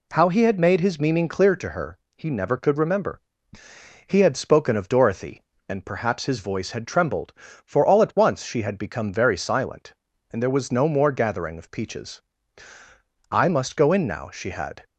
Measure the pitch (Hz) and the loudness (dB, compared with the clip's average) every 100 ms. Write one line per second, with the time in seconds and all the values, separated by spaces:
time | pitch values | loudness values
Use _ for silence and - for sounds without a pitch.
0 | _ 160 175 185 226 196 170 185 196 160 | _ 2 2 4 2 4 4 4 0 0
1 | 151 165 165 - 196 180 92 87 73 - | 0 0 -2 2 2 2 -6 -8 -10 -12
2 | _ _ 160 117 92 127 151 143 156 196 | _ _ -6 -4 -2 0 0 0 -2 -2
3 | 131 - _ _ _ - - - - - | -4 -10 _ _ _ -20 -20 -20 -20 -20
4 | _ 196 185 131 - 151 147 107 92 127 | _ 4 4 2 4 4 4 -2 2 4
5 | 120 92 - - _ _ - 98 - 101 | 4 2 -12 -14 _ _ -10 -10 -8 -4
6 | 117 120 - 120 98 98 95 117 117 175 | -4 -2 -4 -4 -4 -6 -6 -10 -2 -2
7 | 165 92 71 _ - - _ 143 - 202 | 0 -4 -8 _ -20 -20 _ 2 4 4
8 | 208 - 208 110 - 123 107 101 104 123 | 4 2 2 0 -6 -6 -6 -6 -8 -6
9 | 104 95 123 90 - 117 101 - - _ | -4 0 0 0 -2 -4 -4 -10 -20 _
10 | _ _ _ 113 123 135 123 123 156 143 | _ _ _ -4 -2 -2 0 0 2 2
11 | 147 127 113 90 82 82 - - 110 - | 0 0 -2 -2 -8 -10 -12 -10 -10 -10
12 | - - _ _ _ _ - - - _ | -14 -20 _ _ _ _ -20 -20 -20 _
13 | _ _ _ 110 143 147 127 - 147 196 | _ _ _ 0 2 0 -2 0 2 2
14 | 135 76 69 - 101 - 71 - _ | -2 -6 -12 -12 -10 -8 -10 -10 _